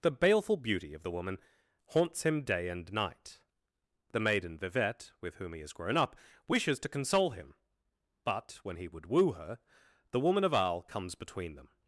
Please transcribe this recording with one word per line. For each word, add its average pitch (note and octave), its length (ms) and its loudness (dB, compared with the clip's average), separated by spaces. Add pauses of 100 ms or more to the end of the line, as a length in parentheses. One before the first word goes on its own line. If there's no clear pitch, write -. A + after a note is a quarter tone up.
The E3 100 4
baleful G3+ 460 4
beauty F#2 380 -2
of D#2 80 -14
the F2 80 -4
woman F2+ 260 -4 (520)
haunts E3 340 2
him D#3 180 0
day F2+ 280 -2
and F2 220 -8
night. - 520 -4 (680)
The A2+ 60 0
maiden G2 380 0
Vivette, G2+ 540 -2 (100)
with F2 140 -6
whom F2 180 -8
he D#2+ 80 -10
has D2+ 120 -14
grown F#2 220 -4
up, D#3 200 2 (320)
wishes E3+ 320 2
to - 100 -6
console E3 420 2
him; E2 220 -14 (720)
but, - 400 -4
when F2+ 140 -6
he F2+ 100 -8
would E2 180 -12
woo D3+ 280 4
her, E2 260 -10 (500)
the B2 100 0
woman F#3 240 2
of E3+ 120 2
Arles F2+ 320 2
comes F#2 280 -6
between F2 400 -10
them. C#2+ 160 -20 (160)